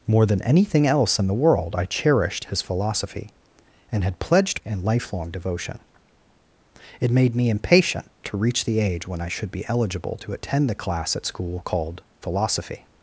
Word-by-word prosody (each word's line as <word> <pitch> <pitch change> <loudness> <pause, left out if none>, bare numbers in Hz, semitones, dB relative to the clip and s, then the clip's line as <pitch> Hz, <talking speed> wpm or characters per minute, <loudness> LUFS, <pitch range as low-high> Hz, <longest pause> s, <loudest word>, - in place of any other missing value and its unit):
More 110 0 +6
than 105 -3 +1
anything 155 - +4
else 135 -6 +3
in 100 - +1
the 95 - 0
world 110 - +3
I 90 - 0
cherished 140 +4 +1
his - - -2
philosophy, 100 +3 -4 0.6
and 105 - -1
had 95 0 -3
pledged 190 +4 +2
in 100 -4 -6
lifelong 105 -7 -2
devotion. 90 -1 -6 1.2
It 125 - +1
made 125 -1 +4
me 120 -1 +2
impatient 170 - +3
to - - -5
reach 120 +4 +1
the 110 -1 0
age 90 -6 -1
when 90 -2 -7
I 85 - -5
should 95 +1 -5
be 95 - -7
eligible 110 -7 -2
to - - -9
attend 140 -1 -1
the 105 - -2
class 85 -4 -2
at - - -9
school 90 0 -5
called 85 0 -4 0.2
'Philosophy.' - - -3
105 Hz, 175 wpm, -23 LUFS, 90-125 Hz, 1.2 s, More